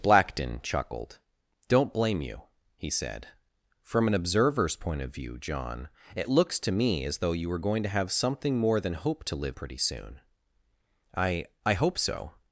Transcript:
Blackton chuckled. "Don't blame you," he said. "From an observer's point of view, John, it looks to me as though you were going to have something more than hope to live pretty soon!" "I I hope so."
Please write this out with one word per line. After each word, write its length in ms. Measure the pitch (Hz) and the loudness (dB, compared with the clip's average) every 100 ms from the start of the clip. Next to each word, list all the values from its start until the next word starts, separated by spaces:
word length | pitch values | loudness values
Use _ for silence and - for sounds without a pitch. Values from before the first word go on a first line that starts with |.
Blackton 580 | 101 104 90 - 64 58 | 8 8 6 -4 -4 -6
chuckled. 560 | - 73 - 60 57 - _ _ _ _ - | -2 -4 -2 -8 -10 -16 _ _ _ _ 2
"Don't 260 | 123 143 | 4 4
blame 280 | 110 113 95 | 0 0 0
you," 220 | 65 53 - _ _ | -4 -8 -16 _ _
he 140 | _ 78 | _ -4
said. 380 | - 62 53 - - _ _ _ _ | -2 -4 -8 -14 -20 _ _ _ _
"From 240 | - 117 113 | -2 2 4
an 60 | |
observer's 640 | 101 85 101 131 143 85 | 2 2 4 2 2 0
point 260 | - - 76 | 0 -4 -4
of 120 | 65 | -6
view, 240 | 67 62 62 | -8 -10 -8
John, 520 | - 71 62 60 65 _ - | -6 -6 -6 -8 -10 _ -12
it 120 | - 104 | -6 2
looks 320 | 135 175 - | 4 4 0
to 100 | - | 0
me 340 | 95 123 80 | 2 2 0
as 140 | 67 - | -2 -2
though 140 | 90 | 0
you 160 | 85 85 | 0 -2
were 100 | 87 | -2
going 240 | 95 110 | -2 -2
to 60 | 101 | 0
have 220 | 101 92 | -2 0
something 460 | - 127 139 143 123 | 0 0 0 -2 2
more 220 | 110 110 | 2 2
than 140 | 92 | 0
hope 300 | 82 151 160 | -2 -4 -4
to 100 | - | -6
live 220 | 73 69 | -4 -4
pretty 260 | - 65 64 | -6 -12 -4
soon!" 440 | - 60 50 65 _ _ _ _ _ _ _ _ _ - | -4 -4 -12 -18 _ _ _ _ _ _ _ _ _ -2
"I 300 | 92 85 - _ 107 | -2 -2 -6 _ -2
I 80 | |
hope 240 | 95 160 - | 2 0 0
so." 360 | - - - - _ | -4 -4 -10 -16 _